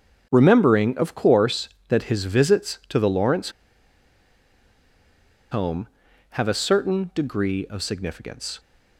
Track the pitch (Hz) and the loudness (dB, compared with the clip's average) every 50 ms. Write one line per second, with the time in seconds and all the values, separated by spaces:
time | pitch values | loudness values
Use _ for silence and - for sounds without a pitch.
0 | _ _ _ _ _ _ - 123 131 175 226 247 190 131 110 104 104 117 127 - | _ _ _ _ _ _ 4 6 6 8 6 6 6 4 4 4 2 -2 -2 -4
1 | 165 - - - - 180 127 104 104 - - - - - _ _ _ _ 120 113 | -6 -6 -6 0 4 4 4 4 4 0 -2 -8 -10 -12 _ _ _ _ -2 -2
2 | - - 117 104 95 95 92 120 147 160 202 - - - - - _ _ - 123 | 0 -2 -4 -4 -4 -2 0 0 2 2 2 0 0 -10 -14 -14 _ _ -2 0
3 | 107 101 95 92 98 117 156 185 196 - - _ _ _ _ _ _ _ _ _ | 0 0 0 0 0 0 -2 -2 -6 -12 -18 _ _ _ _ _ _ _ _ _
4 | _ _ _ _ _ _ _ _ _ _ _ _ _ _ _ _ _ _ _ _ | _ _ _ _ _ _ _ _ _ _ _ _ _ _ _ _ _ _ _ _
5 | _ _ _ _ _ _ _ _ _ _ - 113 92 87 82 85 113 _ _ _ | _ _ _ _ _ _ _ _ _ _ -4 -4 -2 -2 -4 -6 -8 _ _ _
6 | _ _ _ _ _ _ - - 113 107 101 - - - 196 196 - 190 190 190 | _ _ _ _ _ _ -6 -4 -2 -2 -2 -4 0 0 0 0 0 -2 -4 -4
7 | 190 180 _ 165 151 123 - 104 101 98 95 95 95 - 107 98 - - 107 92 | -6 -6 _ -6 -6 -4 -4 -4 -2 -2 -2 -6 -8 -8 -10 -12 -8 -8 -8 -6
8 | 95 - - - - - - - - - - - _ _ _ _ _ _ _ | -6 -10 -10 -10 -16 -16 -16 -14 -14 -14 -14 -16 _ _ _ _ _ _ _